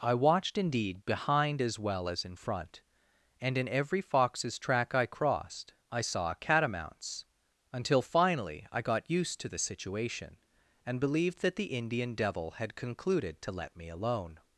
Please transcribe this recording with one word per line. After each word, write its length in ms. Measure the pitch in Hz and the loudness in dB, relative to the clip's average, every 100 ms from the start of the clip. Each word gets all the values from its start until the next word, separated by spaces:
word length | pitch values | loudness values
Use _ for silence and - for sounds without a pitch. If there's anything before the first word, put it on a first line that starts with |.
I 120 | 120 | 2
watched 420 | 123 143 175 - - | 4 6 6 2 -2
indeed 480 | 185 127 101 92 | 2 2 0 -2
behind 560 | - 104 - 147 147 147 | -2 -2 2 4 4 2
as 160 | 123 107 | 0 0
well 320 | 104 95 90 | -2 0 -2
as 160 | 87 | -4
in 100 | 90 | -6
front, 500 | 90 - 95 87 - _ _ _ _ _ _ | -8 -4 -4 -6 -16 _ _ _ _ _ _
and 160 | 127 127 | -2 -2
in 100 | 127 | 0
every 340 | 127 143 190 | 0 0 -4
fox's 560 | - 139 123 - 123 - | 2 4 4 0 -6 -6
track 380 | - 123 120 | 0 0 2
I 120 | 131 120 | 0 0
crossed 680 | - 147 92 85 - - _ _ | 0 2 2 -2 -16 -16 _ _
I 100 | 120 | -4
saw 340 | - 101 85 | -2 -2 -2
catamount's, 920 | 80 - 160 147 90 78 - - - - _ _ _ _ | -4 2 4 4 -2 -8 -12 -12 -12 -14 _ _ _ _
until 280 | 123 - 135 | -8 2 2
finally 640 | - 165 185 160 92 76 101 | 4 4 4 2 -2 -8 -6
I 100 | 117 | -4
got 300 | 123 110 - | 0 0 2
used 300 | 170 165 - | 0 0 -4
to 80 | 113 | -6
the 100 | - | -4
situation, 760 | - - 95 101 117 - 78 - _ _ _ _ - | -4 -4 -4 -2 -2 -4 -10 -16 _ _ _ _ -6
and 140 | 123 | 0
believed 400 | 139 156 175 - | 2 2 2 2
that 160 | 180 - | -2 0
the 80 | 202 127 | -4 -4
"Indian 380 | 113 120 123 | -2 -2 -2
devil" 360 | 110 104 90 82 | 0 0 0 -6
had 260 | - 110 - | -6 -8 -6
concluded 640 | 123 113 185 185 90 78 | -8 -4 0 0 0 -6
to 100 | - | -6
let 240 | 90 82 | -6 -6
me 140 | 82 82 | -10 -12
alone. 500 | 82 110 117 85 80 _ | -4 -2 -2 -4 -14 _